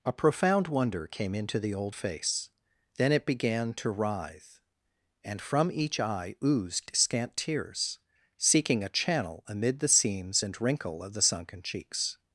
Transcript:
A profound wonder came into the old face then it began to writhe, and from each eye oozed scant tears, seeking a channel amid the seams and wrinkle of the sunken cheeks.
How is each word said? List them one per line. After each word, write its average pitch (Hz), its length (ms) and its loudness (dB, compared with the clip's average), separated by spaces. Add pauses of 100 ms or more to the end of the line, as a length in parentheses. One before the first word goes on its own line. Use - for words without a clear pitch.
A 139 80 0
profound 185 540 4
wonder 120 400 0
came 98 280 -4
into 107 240 -2
the 104 140 0
old 101 220 -4
face - 580 -4 (460)
then 135 160 4
it 147 120 2
began 117 500 0
to - 160 -2
writhe, 95 720 -4 (600)
and 104 180 -6
from 147 300 2
each 151 280 -2
eye 101 440 -2
oozed 123 520 0
scant - 420 0
tears, - 640 -4 (380)
seeking 135 460 4
a 98 60 -4
channel 95 580 0
amid 117 320 0
the 147 100 0
seams 95 540 2
and 98 180 -4
wrinkle 95 440 -2
of 101 100 -10
the 107 80 -2
sunken 87 400 -2
cheeks. - 560 -8 (160)